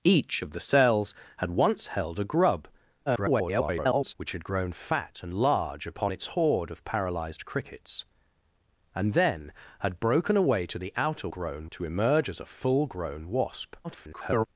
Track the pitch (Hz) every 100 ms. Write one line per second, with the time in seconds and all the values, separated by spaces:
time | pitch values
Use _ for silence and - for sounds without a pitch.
0 | - 180 - - 78 85 - 139 127 107
1 | 104 - - - 87 87 175 226 - -
2 | 82 85 104 160 180 90 - _ _ _
3 | 143 123 196 123 87 101 76 85 73 135
4 | 139 - 80 87 - 95 90 87 - 156
5 | 87 - 90 92 131 120 78 71 85 -
6 | 101 95 - - 160 110 85 80 - 110
7 | 95 87 80 - - 139 - - - -
8 | - _ _ _ _ _ _ _ _ 92
9 | 104 127 180 85 73 - - - 98 90
10 | 113 139 - 208 170 107 87 87 92 -
11 | 143 156 90 90 85 73 80 - 82 87
12 | 113 156 147 87 - - 127 131 147 90
13 | 82 73 82 123 110 - - - - -
14 | 78 - - 110 110